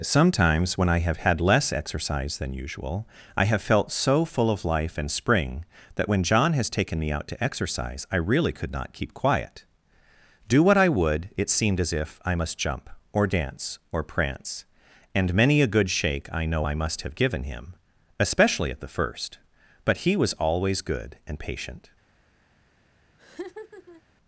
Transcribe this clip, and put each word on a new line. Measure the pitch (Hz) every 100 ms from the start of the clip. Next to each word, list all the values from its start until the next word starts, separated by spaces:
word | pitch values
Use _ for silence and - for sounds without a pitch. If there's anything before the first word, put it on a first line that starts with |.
Sometimes, | 82 - 180 175 85 78 92 -
when | 90
I | 85
have | 82 78
had | 98 85
less | 87 123 -
exercise | 67 - 78 - 71 69 -
than | 67
usual, | 65 64 - 65 92 113 - - -
I |
have | 101 107
felt | - 107 -
so | - - 143
full | 165 - 113
of | 104
life | 85 80 78 -
and | 71
spring | - - 110 67 67 - - -
that | - 90
when | 101
John | 87 110 156
has | 151 110
taken | - 98 80
me | 78
out | 73 -
to | -
exercise | - - - - 60 64 -
I |
really | 95 82 139 120
could | - 69
not | 67 -
keep | - -
quiet; | - 135 104 55 - _ _ _ _ _ _ _ _ -
do | 127
what | 180 196
I | 185
would, | 113 80 80 90 -
it | 101
seemed | - 110 90
as | 85
if | 80 76 -
I | -
must | 87 80 -
jump, | 78 65 - - _
or | 104 101
dance, | 90 67 - - - _
or | 82
prance, | 76 - 71 65 - - - _ _ - _
and | - 92
many | 90 127 147
a | 135
good | 107 92
shake | - 80 71 -
I | 82 80
know | 80
I | 76 76
must | 80 -
have | 73 71
given | 131 82
him, | 69 60 60 - _ _ _ -
especially | 101 - 226 - 73
at | 62
the | 69
first; | - 65 - - - _ _ _ _
but | - - 175
he | 202
was | 113
always | - 80 87 95 95
good | - 69 55 - -
and | 73
patient. | - 62 - 64 - _ _ _ _ _ _ _ _ _ _ _ _ _ - - 370 427 - 415 359 339 _ _